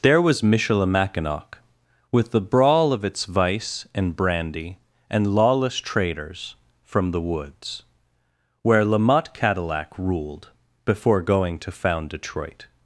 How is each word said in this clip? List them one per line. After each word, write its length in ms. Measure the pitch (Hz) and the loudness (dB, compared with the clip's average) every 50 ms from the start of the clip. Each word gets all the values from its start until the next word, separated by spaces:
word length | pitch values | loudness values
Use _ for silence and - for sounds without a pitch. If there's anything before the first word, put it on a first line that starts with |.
| - | 6
There 160 | 131 147 170 | 6 4 6
was 220 | 175 165 135 - | 4 2 2 2
Michilimackinac, 1160 | - 107 107 107 - - 110 101 95 92 95 95 95 98 - 85 80 76 73 76 - _ - - _ _ _ _ _ _ _ _ _ _ | 4 2 2 2 2 0 0 0 2 2 2 0 0 0 -4 -6 -4 -4 -6 -6 -10 _ -20 -20 _ _ _ _ _ _ _ _ _ _
with 200 | - 120 113 - | 0 0 0 2
the 100 | - 113 | 0 -2
brawl 500 | 98 92 - 127 135 139 151 165 160 147 | 0 2 2 4 4 4 4 4 2 0
of 140 | 135 107 104 | 0 -2 -4
its 200 | 98 - - - | -6 -6 -8 -10
vice 600 | - 87 98 90 90 98 110 - - - - - _ - | -2 0 2 2 2 0 -4 -6 -10 -12 -12 -14 _ -4
and 220 | 101 95 87 82 | -2 -2 -2 -2
brandy 640 | - 95 92 87 85 82 80 78 80 80 87 92 _ _ _ _ _ _ _ | -2 -2 0 0 -2 -4 -6 -8 -10 -12 -12 -16 _ _ _ _ _ _ _
and 240 | - 107 104 101 98 | -2 0 0 2 2
lawless 420 | 107 110 120 131 135 131 127 - | 4 4 4 4 2 -2 -4 -6
traders 800 | - - - - 107 95 87 80 76 76 76 85 - - - - _ _ _ _ _ _ | -8 -10 -4 -2 -2 -2 -2 -4 -8 -10 -14 -14 -16 -16 -18 -18 _ _ _ _ _ _
from 280 | _ - 104 92 90 | _ -2 0 0 0
the 100 | 85 85 | -2 -2
woods, 640 | 82 85 82 78 71 71 - _ - - - - _ _ _ _ _ _ _ _ _ _ _ _ _ _ _ _ _ | -2 -2 -4 -6 -6 -10 -16 _ -14 -14 -14 -14 _ _ _ _ _ _ _ _ _ _ _ _ _ _ _ _ _
where 200 | 117 113 107 107 | 4 4 4 4
La 140 | 107 107 | 4 2
Motte 340 | 107 107 120 139 156 160 - _ | 2 4 4 2 2 0 -4 _
Cadillac 540 | - - 107 98 92 87 82 78 78 76 _ - - | -2 -2 -2 0 -2 -4 -4 -6 -6 -8 _ -10 -6
ruled 500 | 92 92 92 82 76 73 73 76 - _ _ _ _ _ _ _ _ | -2 -2 -2 -2 -4 -8 -12 -16 -18 _ _ _ _ _ _ _ _
before 360 | - 104 - - 123 107 95 | -2 -2 2 4 2 2 4
going 380 | 85 101 98 95 92 87 85 82 | 4 2 2 2 2 -2 -4 -8
to 120 | - 98 | -10 -14
found 380 | - - - 92 85 80 78 73 | -12 -2 -2 0 0 0 -4 -8
Detroit. 560 | 80 78 - - - - 76 - - - - _ _ _ _ | -12 -12 -12 -10 -8 -8 -8 -10 -14 -20 -20 _ _ _ _